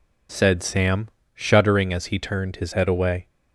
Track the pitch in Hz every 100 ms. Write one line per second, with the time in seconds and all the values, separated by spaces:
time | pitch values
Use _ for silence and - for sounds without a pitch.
0 | _ _ _ - 98 90 - 98 95 95
1 | 110 _ _ - - 107 104 101 95 87
2 | - 98 - 98 95 - 92 - 92 90
3 | 92 90 - _ _